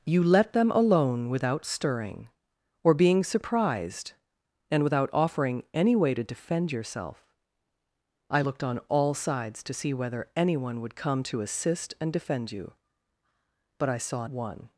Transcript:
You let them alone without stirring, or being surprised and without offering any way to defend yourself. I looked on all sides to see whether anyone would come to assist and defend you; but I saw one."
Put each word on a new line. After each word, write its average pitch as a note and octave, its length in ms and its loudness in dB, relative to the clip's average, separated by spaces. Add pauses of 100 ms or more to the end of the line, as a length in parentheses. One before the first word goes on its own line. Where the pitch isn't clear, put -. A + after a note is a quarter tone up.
You F3 200 2
let F#3 300 6
them A#3 180 4
alone C#3+ 580 4
without C3 340 -2
stirring, A2+ 680 -6 (540)
or D#3+ 120 6
being F3+ 280 6
surprised D#3 880 -2 (580)
and D3+ 100 2
without C#3+ 320 2
offering C#3 500 0 (120)
any G#3 200 4
way D3 200 2
to A#2+ 80 -4
defend E3 480 -4
yourself. - 560 -8 (1000)
I D3 140 0
looked C#3 240 -2
on B2 140 -2 (100)
all C#3+ 260 2
sides B2 500 -6
to C3+ 100 -8
see D3 180 -4
whether B2 460 -4
anyone C3+ 420 0
would A#2 160 -10
come C3+ 280 -2
to A#2+ 180 -4
assist - 580 -4
and D#3+ 140 -4
defend B2+ 360 -4
you; G2+ 220 -10 (1040)
but C3+ 120 0
I A#2+ 80 -2
saw A#2+ 300 -6
one." A#2 400 -8 (100)